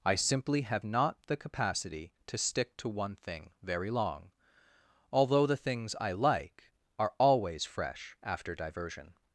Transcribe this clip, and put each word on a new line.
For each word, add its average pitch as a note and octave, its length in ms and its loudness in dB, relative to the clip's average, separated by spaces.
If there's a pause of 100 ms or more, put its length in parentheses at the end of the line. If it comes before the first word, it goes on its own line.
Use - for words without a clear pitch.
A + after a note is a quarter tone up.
I G2 120 4
simply C#3 480 2
have A2 200 -2
not A#2+ 360 0 (100)
the D3+ 80 0
capacity F2 760 -4 (140)
to A2+ 100 -6
stick - 400 -2
to - 100 -6
one G2+ 280 -4
thing E2 340 -10 (140)
very F#2 260 -2
long, F#2+ 420 -2 (800)
although C#3 340 6
the C#3+ 120 2
things A#2 440 -4
I G2+ 100 0
like G#2 640 0 (260)
are A#2 180 2
always A2 460 4
fresh - 580 -6
after F2+ 340 -4
diversion. E2 600 -8 (180)